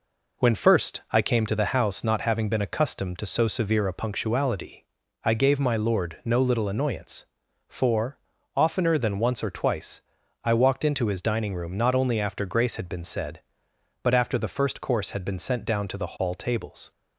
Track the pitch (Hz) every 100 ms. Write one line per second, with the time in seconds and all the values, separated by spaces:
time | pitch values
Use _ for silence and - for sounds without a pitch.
0 | _ _ _ _ 123 113 190 175 - -
1 | _ 113 - 117 110 104 101 131 110 -
2 | 113 110 - 110 107 107 101 - 151 -
3 | 92 90 104 - 113 - 101 107 101 -
4 | 110 101 110 120 139 98 - - _ _
5 | _ _ - 113 135 143 131 113 107 110
6 | 87 - 117 120 127 113 104 104 143 85
7 | - - - _ _ _ _ - 127 110
8 | 120 - _ _ _ - 160 - 170 160
9 | 117 98 120 123 104 - 135 85 - -
10 | _ _ _ _ 117 117 131 131 151 143
11 | 110 95 113 110 107 92 85 95 120 131
12 | 131 113 104 - 98 113 120 - 90 90
13 | 85 98 76 80 _ _ _ _ _ _
14 | 123 123 123 120 104 - 139 - - 117
15 | - 104 92 95 - 123 113 104 101 98
16 | 92 - 92 90 - 117 76 - - _
17 | _